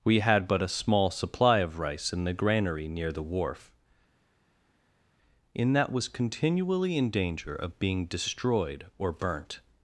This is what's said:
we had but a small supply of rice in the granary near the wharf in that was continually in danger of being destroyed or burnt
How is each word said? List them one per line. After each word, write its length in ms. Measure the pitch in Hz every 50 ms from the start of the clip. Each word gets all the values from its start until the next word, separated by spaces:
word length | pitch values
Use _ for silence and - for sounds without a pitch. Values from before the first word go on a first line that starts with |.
| _
we 160 | 113 113 107
had 280 | 104 113 107 101 92
but 140 | - 101 90
a 60 | 95
small 440 | 90 - - - - 107 101 98 90
supply 480 | - - - 87 - - 123 123 117 104
of 200 | 90 82 78 82
rice 320 | 80 73 73 73 - -
in 120 | - 90 90
the 100 | 90 90
granary 540 | - 101 104 107 110 101 90 80 78 78
near 240 | 78 80 82 82 82
the 100 | 76 80
wharf 520 | 78 80 87 92 87 67 65 - - - _ _ _ _ _ _ _ _ _ _ _ _ _ _ _ _ _ _ _ _ _ _ _ _ _ _ _ _ _ _ _ _ _ _ _ _
in 200 | _ - 120 127
that 200 | 135 143 139 -
was 160 | 123 127 - -
continually 880 | - - 120 117 110 - - 156 175 180 185 180 190 185 185 185 175
in 140 | 147 131 117
danger 440 | 101 104 92 87 82 80 - 73 73
of 240 | - - 87 - _
being 280 | 101 95 95 92 87
destroyed 800 | 85 - 85 - - - - - 127 120 107 87 71 69 69 - - _ -
or 140 | 98 90
burnt 480 | 80 - 98 92 82 76 80 _ - - _ _ _ _